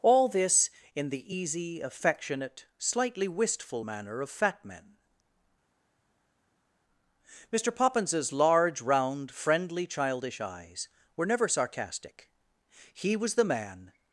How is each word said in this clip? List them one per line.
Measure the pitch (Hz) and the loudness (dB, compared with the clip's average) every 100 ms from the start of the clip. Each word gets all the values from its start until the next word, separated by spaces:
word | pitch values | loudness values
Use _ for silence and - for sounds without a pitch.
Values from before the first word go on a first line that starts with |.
All | 220 262 254 | 8 6 6
this | 196 185 - - - - | 2 4 4 2 -4 -10
in | 147 143 | -6 -4
the | 135 - | -6 -6
easy, | 185 175 165 170 165 | -6 -6 -6 -6 -8
affectionate, | 135 - 175 151 - 135 135 - - _ | -10 0 0 0 -6 -6 -6 -12 -20 _
slightly | - 233 247 214 196 | -4 -2 -2 -2 -4
wistful | 170 226 - - 120 | 0 -2 -2 -6 -8
manner | 107 104 104 117 | -6 -8 -8 -8
of | 139 | -8
fat | - 202 - | 0 0 0
men. | 101 90 - _ _ _ _ _ _ _ _ _ _ _ _ _ _ _ _ _ _ _ _ _ _ _ _ - - | -18 -18 -20 _ _ _ _ _ _ _ _ _ _ _ _ _ _ _ _ _ _ _ _ _ _ _ _ -20 -6
Mister | 226 240 | -2 -2
Poppins's | - 254 233 185 160 131 | 2 2 2 0 -2 -2
large | 139 156 165 170 143 | 4 6 8 4 0
round | 120 135 131 143 135 | 2 2 2 -4 -10
friendly | - 151 160 180 170 175 | -4 2 2 0 -6 -6
childish | - 135 127 123 - | -2 -2 -2 -6 -6
eyes | 101 90 85 87 - _ _ - | -8 -8 -14 -14 -14 _ _ -4
were | 175 | 0
never | 233 208 | 2 2
sarcastic. | - 123 - 98 - 78 - - _ _ _ _ - - - | 2 0 -2 -6 -8 -14 -18 -20 _ _ _ _ -20 -20 -4
He | 185 214 | -2 0
was | 220 | -2
the | 240 | -2
man | 208 120 104 92 92 _ _ | 0 -2 -6 -16 -20 _ _